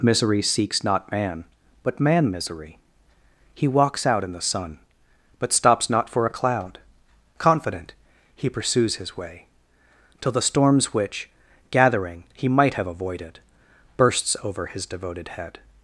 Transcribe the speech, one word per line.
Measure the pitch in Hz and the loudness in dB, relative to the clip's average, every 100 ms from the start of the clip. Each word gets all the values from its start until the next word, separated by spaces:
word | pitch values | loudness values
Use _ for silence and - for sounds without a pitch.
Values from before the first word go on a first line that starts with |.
Misery | 120 113 110 104 | 4 4 2 0
seeks | - - 104 - | 0 -2 -2 -2
not | 107 98 - | 0 -2 -2
man, | 104 101 82 82 _ _ _ | -4 -2 -4 -12 _ _ _
but | 127 - | -6 0
man | 143 170 135 | 2 4 2
misery. | 90 - 80 78 - _ _ _ _ _ _ _ | -2 -8 -10 -14 -20 _ _ _ _ _ _ _
He | - 147 | -4 0
walks | 135 139 - | 4 2 2
out | 139 107 | 0 0
in | 92 | -2
the | 87 | -6
sun, | - 101 85 78 _ _ _ _ _ _ | -6 -4 -6 -12 _ _ _ _ _ _
but | 123 | -2
stops | - 127 117 - | 4 4 4 2
not | 117 - | 0 0
for | 123 | -2
a | 113 | -2
cloud; | - 127 120 92 - _ _ _ _ _ _ | 0 0 0 -4 -14 _ _ _ _ _ _
confident, | 165 160 - 92 80 _ _ _ _ | 2 2 -2 -8 -14 _ _ _ _
he | - 131 | -6 -6
pursues | 120 - 127 110 - | -4 -2 2 2 -2
his | 92 - | -10 -12
way, | 85 85 _ _ _ _ _ _ _ _ | -14 -16 _ _ _ _ _ _ _ _
till | - | -2
the | 117 | -2
storms | - 147 139 139 120 | 0 4 4 4 2
which, | 117 98 - - _ _ _ _ | -2 -2 -6 -14 _ _ _ _
gathering, | 127 127 117 90 85 - | 4 6 4 -4 -12 -20
he | - 131 | -4 2
might | 131 139 | 4 2
have | 113 90 | 0 -6
avoided, | 85 92 90 82 - _ _ _ _ _ - | -6 -8 -8 -12 -18 _ _ _ _ _ 2
bursts | 123 - - - | 2 2 -4 -4
over | 104 95 85 | -6 -6 -8
his | 98 - | -8 -10
devoted | 92 92 87 85 | -10 -10 -10 -12
head. | - 85 - _ _ | -12 -12 -14 _ _